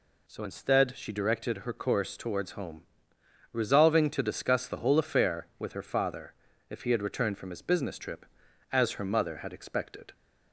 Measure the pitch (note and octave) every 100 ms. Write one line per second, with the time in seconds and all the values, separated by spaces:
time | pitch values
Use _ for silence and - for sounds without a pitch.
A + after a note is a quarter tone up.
0 | _ _ _ - G#2 - - C3+ C3 A#2
1 | - G2+ G2+ A#2 - G2 A#2+ - - G#2
2 | F#2+ - A#2 G2+ G2 - F2+ D#2+ _ _
3 | _ _ _ _ _ A#2 G#2+ C#3 D#3+ D#3
4 | D3+ - A2 - - B2+ - - A#2+ D3
5 | - C3+ G2+ E2 - _ G#2+ G2+ - A#2
6 | F#2+ E2+ D#2 _ _ _ _ G#2+ B2 A#2
7 | G2+ - A2+ G2 F#2+ F2+ - F3 A#2 -
8 | - E2 - _ _ _ _ C3 A#2 -
9 | G2 A2 F2 D#2 F#2+ F2 - - - -
10 | - - _ _ _